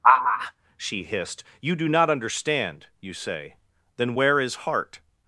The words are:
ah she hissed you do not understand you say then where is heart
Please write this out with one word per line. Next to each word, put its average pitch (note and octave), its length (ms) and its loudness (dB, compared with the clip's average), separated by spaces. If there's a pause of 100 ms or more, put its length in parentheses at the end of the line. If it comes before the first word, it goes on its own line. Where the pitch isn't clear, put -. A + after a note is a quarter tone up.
ah B2+ 460 4 (260)
she G2 260 -8
hissed F2 400 -6 (180)
you E3 140 -2
do D#3+ 120 -2
not D#3+ 220 4
understand A#2 800 -4 (120)
you F#2+ 140 -12
say D#2 420 -10 (420)
then A#2+ 180 -2
where C#3 260 4
is B2+ 160 -2
heart - 460 -6 (260)